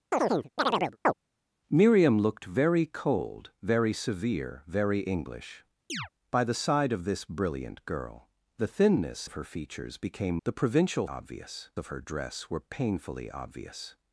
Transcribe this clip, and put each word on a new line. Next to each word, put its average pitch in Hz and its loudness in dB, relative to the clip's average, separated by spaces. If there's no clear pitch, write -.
Miriam 170 8
looked 107 2
very 156 2
cold, 67 -2
very 113 4
severe, 85 -4
very 101 0
English, 67 -6
by 123 2
the 113 0
side 147 0
of 92 -2
this 95 -2
brilliant 73 -4
girl. 60 -6
The 110 0
thinness 127 2
of - -14
her 76 -8
features 67 -10
became; 92 -4
the 120 0
provincial 131 0
obvious - -12
of 80 -8
her 69 -8
dress 69 -8
were 82 -4
painfully 78 -6
obvious. - -12